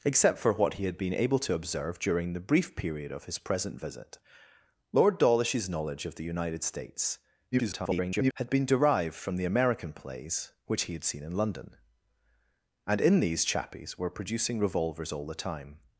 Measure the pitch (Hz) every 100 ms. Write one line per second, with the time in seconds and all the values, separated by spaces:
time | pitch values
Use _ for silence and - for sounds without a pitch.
0 | 143 135 190 - 117 98 101 - 95 85
1 | 92 92 123 131 - 85 82 76 76 87
2 | 98 87 85 87 95 156 - - 85 76
3 | 71 69 - - - 95 98 - 76 62
4 | - - _ - - _ _ _ _ 123
5 | 190 185 131 117 117 123 98 82 78 71
6 | 82 - 82 85 85 80 - - 64 -
7 | - - _ _ _ 123 113 90 92 90
8 | 90 95 131 - 127 135 131 131 147 113
9 | 82 - - 92 90 110 127 117 85 -
10 | 65 64 73 - - _ - 110 - 82
11 | - 73 76 92 107 82 78 - _ _
12 | _ _ _ _ _ _ _ _ - 104
13 | 165 196 95 82 - 82 - - - -
14 | 90 - 95 113 - 117 101 90 82 78
15 | 78 76 73 76 95 78 69 78 _